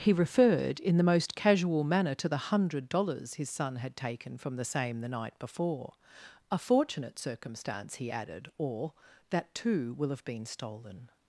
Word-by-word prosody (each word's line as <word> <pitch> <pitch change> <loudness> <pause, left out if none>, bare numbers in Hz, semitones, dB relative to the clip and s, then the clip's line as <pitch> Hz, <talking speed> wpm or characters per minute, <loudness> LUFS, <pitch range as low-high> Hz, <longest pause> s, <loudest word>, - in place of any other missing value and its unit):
He 210 - +7
referred 225 +7 +5
in 180 -3 +4
the 175 - +7
most 175 -2 +4
casual 180 -7 +5
manner 175 -1 +3
to 170 - -1
the 145 -4 -2
hundred 165 -11 +1
dollars 170 -10 -1
his 145 -3 -5
son 135 -4 -3
had 130 +1 -7
taken 120 -2 -7
from 130 +1 -7
the 125 -1 -4
same 120 -3 -2
the 120 - -6
night 115 -3 -6
before, 150 +1 -4 0.6
a 195 - +1
fortunate 265 - +2
circumstance, 115 -5 -7
he 125 -3 -6
added, 120 +5 -8
or 150 +1 -4 0.4
that 170 -2 -2
too 170 - 0
will 150 -1 0
have 140 -2 -6
been 115 -3 -7
stolen. 110 0 -11
145 Hz, 175 wpm, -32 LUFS, 120-175 Hz, 0.6 s, He